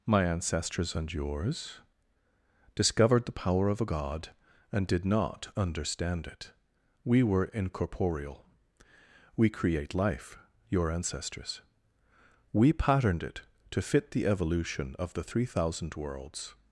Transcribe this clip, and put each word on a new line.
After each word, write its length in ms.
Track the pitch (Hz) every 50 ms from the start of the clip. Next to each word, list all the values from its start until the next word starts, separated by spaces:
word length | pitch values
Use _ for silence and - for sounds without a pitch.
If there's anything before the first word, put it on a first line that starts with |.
| _
"My 200 | - 110 98 92
ancestors 680 | 87 85 87 - - - 82 78 - - - 85 - -
and 160 | 82 80 78 80
yours 680 | 76 71 71 73 71 85 120 165 - - - - - - _ _ _ _ _ _ _ _ _ _ _ _ _ _ _ _ - _
discovered 500 | - 104 - - - 110 113 123 120 117
the 60 | -
power 380 | - - - 92 90 92 98 101
of 120 | 104 104
a 40 | 117
god 460 | - 82 76 71 69 73 82 85 - - _ _ _ _ _ _ _
and 160 | - 104 95
did 160 | - 95 85 92
not 480 | 95 104 110 95 65 - - - - -
understand 720 | 107 98 87 76 78 73 - - - 85 87 87 85 76
it. 240 | - - _ - - _ _ _ _ _ _ _ _ _ _ _
We 200 | - 120 127 127
were 220 | 107 95 92 92
incorporeal. 1000 | - - 113 95 92 - - 87 78 - - 98 90 82 73 71 69 67 - - _ _ _ _ _ _ _ - _ - - - _ - - - - _
We 140 | - 113 110
create 440 | - - - 90 80 76 73 - -
life 440 | 90 98 107 78 69 - - - - - _ _ _ _ _
your 220 | 104 90 85 80
ancestors. 680 | 82 85 87 - - 67 - - - - - - - - _ _ _ _ _ _ _ _ _ _ _ _ - _ _ _ _ _
We 200 | - 104 120 147
patterned 520 | 160 - - - 139 139 123 104 85 80 78
it 180 | 64 - - - _ _ _ _ -
to 100 | - 92
fit 300 | 90 - - 147 - -
the 140 | - 123 -
evolution 720 | 101 104 - 90 80 85 85 82 - - - 71 67 67 -
of 140 | 90 85 -
the 100 | 87 85
three 220 | - - 117 123
thousand 500 | 123 - 95 85 82 - - 87 78 -
worlds. 600 | 80 73 71 69 67 67 71 - - - - - _ _ _